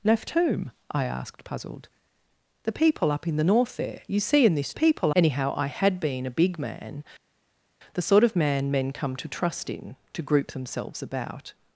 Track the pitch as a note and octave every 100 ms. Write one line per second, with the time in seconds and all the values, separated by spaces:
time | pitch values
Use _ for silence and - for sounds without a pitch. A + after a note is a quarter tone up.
0 | G#3 A3+ - E4 F4 D#3+ B2 _ _ C#3+
1 | B2+ B2 B2 - - B2 - - - _
2 | _ _ _ _ _ _ - - D#4+ -
3 | D#3 D3 E3+ D3+ D#3+ A3 B3 - C3+ -
4 | - G3 - D4 A#3 D#3 C#3 - D#4+ -
5 | D#3+ D#3+ E3 C3 C#3 - C#3+ - G3 F#3
6 | D#3 B2+ B2+ B2 F#3+ E3 A#2+ G#2+ A2 G#2+
7 | - - _ _ _ _ _ _ - -
8 | - G3+ A3+ F3+ D3+ C#3 C#3 C#3 C3+ -
9 | C3+ B2+ D3 - F3 - - - - -
10 | _ - C#3+ D3 - C3 C3 - A2+ -
11 | B2+ C3+ B2 C#3 - _ _